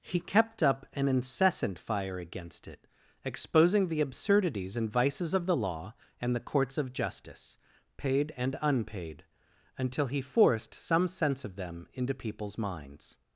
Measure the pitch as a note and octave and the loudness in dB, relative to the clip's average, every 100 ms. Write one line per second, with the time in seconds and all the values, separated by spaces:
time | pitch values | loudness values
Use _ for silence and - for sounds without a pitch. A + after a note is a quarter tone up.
0 | - F3 - G3+ A3+ - D3 B2+ - - | -2 -4 4 4 4 2 2 2 -4 0
1 | C#3 C3 B2+ - F#3+ - A2 F2+ - G#2 | 2 2 0 2 2 4 -2 -4 -4 -2
2 | F#2+ F#2 F2 F#2+ E2+ - - D2+ _ _ | -2 -4 -6 -8 -8 -12 -12 -16 _ _
3 | _ _ C3+ B2 - D#3+ F3 G3+ F#3 D#3 | _ _ -6 -6 2 6 6 4 0 0
4 | C#3 - - G3+ F#3 G#2 F#2 A2+ A2 A#2 | -2 -2 2 4 4 -2 -4 -2 0 2
5 | C3+ - E3+ F#3 F3 D#3 G2 E2 F#2 - | 2 0 0 0 2 0 0 -2 -8 -12
6 | _ _ B2 A#2+ - C#3 C3+ - C3 C3 | _ _ -2 -2 0 0 2 -2 -4 -2
7 | G#2 - - - - - _ _ _ - | -4 -4 -14 -14 -16 -18 _ _ _ -6
8 | C#3 C3+ D3+ - C3 C#3 D3+ C3+ A2 G2+ | 0 0 0 -2 -2 0 0 2 0 -6
9 | E2 D2+ _ _ _ _ _ - B2+ C3 | -8 -10 _ _ _ _ _ -4 -4 0
10 | C3+ C3 - - F#3+ A2+ - - - E3+ | -2 -2 -2 4 6 4 -2 -10 0 2
11 | F3+ - D3+ C3 G#2 F#2 F2+ E2+ F2 - | 2 0 0 0 -6 -6 -8 -8 -10 -4
12 | B2+ C3 A2+ - G#2+ A2 G#2 E2+ C#2 D2 | -4 -2 -6 -6 -6 -4 -4 -4 -8 -14
13 | - - _ | -16 -18 _